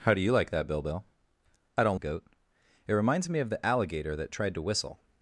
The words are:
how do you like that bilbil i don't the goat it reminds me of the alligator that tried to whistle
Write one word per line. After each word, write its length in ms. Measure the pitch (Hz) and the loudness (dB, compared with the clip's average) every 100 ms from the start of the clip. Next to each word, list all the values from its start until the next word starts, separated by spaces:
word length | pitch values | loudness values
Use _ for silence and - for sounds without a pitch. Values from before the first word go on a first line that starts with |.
how 140 | - | 4
do 60 | 98 | 4
you 100 | 95 | 4
like 180 | 123 85 | 4 2
that 160 | 82 | -2
bilbil 400 | 71 73 73 85 - _ _ _ _ _ _ - | 0 -2 -2 -6 -8 _ _ _ _ _ _ 0
i 60 | |
don't 160 | 113 | 2
the 40 | 92 | 0
goat 260 | 78 78 _ _ _ _ _ _ - | -4 -6 _ _ _ _ _ _ 0
it 60 | |
reminds 360 | 104 113 160 175 | 2 2 0 -2
me 100 | 165 | -2
of 100 | 117 | -2
the 160 | 107 | -2
alligator 520 | 107 123 92 80 73 76 | 0 0 0 -2 -4 -4
that 160 | 78 | -6
tried 220 | - 101 | -4 -4
to 80 | 85 | -2
whistle 360 | 82 104 - - _ _ | -2 -2 -4 -14 _ _